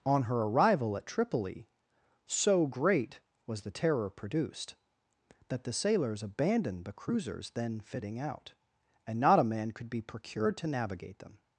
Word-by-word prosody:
On 140 0 +4
her 120 0 0
arrival 110 - +4
at - - -10
Tripoli, 230 +1 -2 0.6
so 190 -6 +4
great 140 - +1 0.3
was 110 -2 -6
the 105 - -9
terror 145 - +1
produced, 110 +9 -4 0.8
that 130 -1 -4
the 120 - -5
sailors 140 - +1
abandoned 105 - 0
the 100 - -8
cruisers 220 - -4
then 115 -2 -4
fitting 110 0 -8
out, 150 +2 -7 0.5
and 115 0 -5
not 155 +9 +9
a - - +7
man 110 0 -2
could 115 +1 -13
be 120 -2 -3
procured 110 -1 -3
to 165 - -5
navigate 115 - -5
them. - - -19
120 Hz, 155 wpm, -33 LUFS, 110-155 Hz, 0.8 s, not